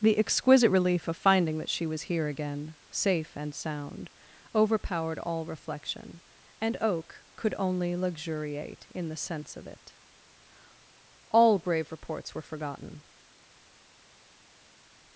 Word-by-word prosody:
The 220 0 +6
exquisite 245 +3 +7
relief 180 -2 +3
of 165 - -1
finding 175 -4 +4
that - - -6
she 170 - 0
was 155 -1 -3
here 165 -3 -1
again, 150 +1 -6
safe 175 -6 0
and 150 0 -6
sound, 145 -2 -7 0.5
overpowered 200 -7 +1
all 165 -1 -3
reflection, 155 +2 -8 0.4
and 225 +1 0
Oak 180 -7 -2
could 215 - -1
only 180 -2 0
luxuriate 155 -4 -5
in 175 -3 -5
the 155 - -7
sense 155 -1 -6
of - - -13
it. - - -16 1.4
All 225 -2 +8
brave 165 -2 -1
reports 160 0 -8
were - - -6
forgotten. 150 -3 -9
165 Hz, 125 wpm, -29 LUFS, 155-190 Hz, 1.4 s, All